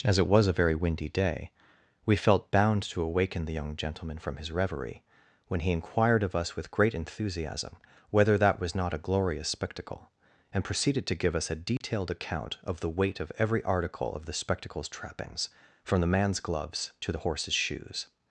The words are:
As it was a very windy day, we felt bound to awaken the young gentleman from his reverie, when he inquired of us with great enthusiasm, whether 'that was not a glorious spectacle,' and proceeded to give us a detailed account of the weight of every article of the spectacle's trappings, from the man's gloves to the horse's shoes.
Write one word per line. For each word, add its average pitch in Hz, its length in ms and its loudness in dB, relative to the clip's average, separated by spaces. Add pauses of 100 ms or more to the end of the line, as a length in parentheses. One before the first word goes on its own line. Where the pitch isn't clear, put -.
As 98 140 4
it 90 100 4
was 101 200 6
a 90 60 2
very 85 200 4
windy 80 360 -2
day, 90 420 -2 (560)
we 107 80 6
felt 98 340 4
bound 104 340 4
to - 200 -4
awaken 85 420 0
the 80 80 -4
young 76 220 -4
gentleman 78 420 -6
from 73 200 -8
his 78 140 -8
reverie, 78 520 -4 (440)
when 95 120 -2
he 85 120 0
inquired 113 520 4
of 92 120 -2
us 85 200 -2
with - 160 -8
great 110 240 4
enthusiasm, 82 800 -6 (340)
whether 104 280 6
'that 98 220 4
was 90 140 -4
not 90 220 0
a - 100 -8
glorious 92 420 0
spectacle,' - 600 -8 (420)
and 98 120 0
proceeded 131 420 0
to 85 160 -2
give 85 140 2
us 80 160 -2
a 82 40 0
detailed 90 540 -4
account - 540 -6
of 90 160 -6
the 85 100 -2
weight 95 300 0
of 78 180 -6
every 110 260 2
article 85 520 -2
of 80 100 -8
the 80 80 -8
spectacle's - 560 -4
trappings, - 600 -10 (340)
from 92 180 2
the 85 60 4
man's 95 320 2
gloves 78 600 -6
to - 120 -4
the 80 100 -4
horse's 78 320 -2
shoes. - 540 -4 (240)